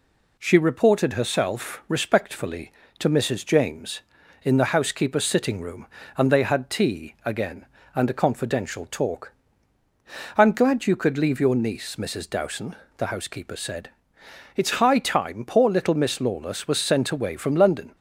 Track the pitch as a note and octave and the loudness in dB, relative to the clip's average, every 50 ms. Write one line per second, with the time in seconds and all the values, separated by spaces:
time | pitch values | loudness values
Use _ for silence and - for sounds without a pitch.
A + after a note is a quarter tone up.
0 | _ _ _ _ _ _ _ _ - - F#3 E3+ D#3 D#3+ - - - A3 G#3 G#3 | _ _ _ _ _ _ _ _ 2 4 4 6 4 2 0 4 4 4 4 4
1 | - C#3 G2+ A#2 A#2+ - - - G#2+ F2+ G#2 B2 - - - - _ _ D#3+ - | 0 -2 -2 -2 -4 -2 0 0 0 -2 -2 -6 -10 -12 -14 -16 _ _ -4 -4
2 | - - - G3+ - - - - - F2+ E2+ E2+ D#2+ - _ _ - _ _ _ | 0 2 2 2 2 0 -10 -8 -8 -8 -8 -10 -12 -14 _ _ -20 _ _ _
3 | - D3 D3+ D3 B2 - C3 G2 - - D#3+ D3+ B2 F2 D#2 D#2+ E2 - - - | 0 2 2 2 2 0 -4 -6 -2 2 2 4 4 2 -4 -10 -12 -12 -12 -14
4 | _ _ _ _ _ _ - _ _ C#3 C3 C3 C3 - - D#3+ C#3 - - - | _ _ _ _ _ _ -20 _ _ 2 4 4 4 4 2 0 0 0 -2 -2
5 | D#3+ C3 - D3 - - - E3+ - - G#2+ F#2 E2+ F2 F2 F2+ F#2 _ - - | -2 0 0 -2 -2 0 0 0 0 -2 -6 -6 -8 -10 -12 -12 -18 _ -20 -20
6 | - - - - C3+ C3+ C#3 C#3 C3 - D3 C3+ C3 _ - - G#3 C#3 G2 E2 | -20 -10 -2 0 2 4 4 2 2 2 0 -2 -2 _ -2 0 0 0 0 -4
7 | D#2 D#2 _ _ _ A#2+ A2 A2+ G#2 F2 E2 E2 - _ _ - - _ _ C3 | -12 -16 _ _ _ -6 -4 -4 -4 -6 -8 -14 -20 _ _ -20 -20 _ _ 0
8 | B2+ B2 B2+ - - C3+ A#2+ - C3+ A#2+ C#3+ B2 F#2+ - - F#2+ E2+ - - - | 0 0 0 0 0 0 0 -2 -4 -2 -2 -2 -2 -6 -10 -12 -12 -12 -4 -4
9 | C#3+ G#2 E2 - - - _ _ _ _ _ _ _ _ _ _ _ _ _ _ | -2 -2 -2 -8 -12 -20 _ _ _ _ _ _ _ _ _ _ _ _ _ _
10 | _ - - - - - - - G#3+ A3 G#3 - B3 C4 C#4 A#3+ - G#3 F#3 - | _ -20 -16 -16 -16 -2 4 6 6 6 6 4 2 2 2 0 2 0 0 2
11 | - D#3 C3+ C#3+ D#3 D3+ C3+ B2+ C#3 C3 B2+ A#2+ A2+ A2+ A#2 - - - - - | 2 0 0 2 0 0 2 2 2 2 2 2 0 -2 -4 -6 -10 -12 -8 -8
12 | G2+ F2+ - F#2+ E2 - - F2 D2+ D2+ - - G#2 D3 - - - _ _ - | -8 -6 -6 -8 -8 -4 -4 -4 -4 -6 -8 -10 -10 -12 -12 -14 -20 _ _ -6
13 | A2+ - - G2 - - - - - - - - - - F2+ E2+ - - _ _ | -6 -6 -4 -8 -8 -10 -12 -12 -12 -12 -12 -10 -10 -8 -8 -10 -12 -14 _ _
14 | _ _ _ _ - - - - - - _ - F#3+ - - - A#3 B3 C#4 B3+ | _ _ _ _ -20 -20 -20 -20 -20 -6 _ -2 -2 -2 2 2 4 4 4 2
15 | - - - D3 F#2+ E2 F2 G#2 B2 - - A3 B3+ A3+ F#3 F#3 - - E3 D3 | 0 0 0 0 -2 -2 -10 -12 -12 2 4 4 4 4 2 2 2 2 2 2
16 | D3 C3+ - - C3 B2 G2 D2+ D2+ F2 G#2 - - - D3 - - - D#3 C#3 | 0 0 -2 -2 -2 -2 -2 -2 -8 -8 -8 -8 -4 -2 -2 -2 0 0 2 2
17 | B2 - D#3+ C#3 A#2 F#2 E2 - - C#3+ C#3+ E3 G3 G3+ E3 - - - _ _ | 2 -2 -2 -4 -4 -6 -6 -4 -4 -2 4 4 4 4 4 0 -6 -16 _ _